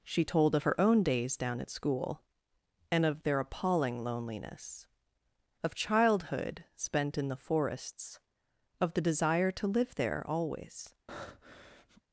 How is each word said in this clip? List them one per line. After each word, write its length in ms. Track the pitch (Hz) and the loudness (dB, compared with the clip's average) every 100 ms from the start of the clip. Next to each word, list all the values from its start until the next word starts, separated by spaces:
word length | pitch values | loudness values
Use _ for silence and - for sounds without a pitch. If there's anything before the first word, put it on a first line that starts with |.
She 220 | - - | -2 0
told 300 | 156 165 151 | 2 4 4
of 80 | 151 | 4
her 180 | 151 - | 2 4
own 220 | 208 226 | 4 6
days 340 | 165 127 123 - | 4 2 -2 -4
down 240 | 123 123 | -4 -4
at 100 | - | -8
school 520 | - 147 127 - 151 _ _ _ _ _ _ _ | -4 -2 0 -2 -8 _ _ _ _ _ _ _
and 140 | 170 | 2
of 180 | 160 151 | 2 2
their 160 | 151 139 | 0 0
appalling 640 | 131 - 185 175 131 120 | -2 -4 0 2 0 -2
loneliness; 840 | 117 120 117 113 - - - - - _ _ _ _ _ _ _ | -4 -4 -4 -6 -8 -12 -16 -18 -20 _ _ _ _ _ _ _
of 120 | 165 | -6
childhood 880 | - - 214 233 202 - - - 165 - | -6 0 4 6 4 0 -4 -4 -8 -18
spent 440 | - - 147 143 147 | -12 -4 -2 0 -2
in 100 | 139 | -4
the 80 | 131 | -6
forests; 800 | - 160 131 127 - - - - _ _ _ _ _ _ | -2 0 0 -4 -10 -14 -18 -18 _ _ _ _ _ _
of 140 | 170 | 0
the 60 | 175 | 2
desire 500 | 165 156 160 165 190 | 0 2 2 2 2
to 140 | 185 196 | 0 -2
live 260 | 220 247 | 0 -2
there 320 | - 117 76 - | -2 -2 -2 -2
always. 680 | 160 165 - - - - _ - - - - - - - - _ _ _ | -2 -2 -4 -10 -16 -18 _ -16 -14 -14 -18 -20 -20 -20 -20 _ _ _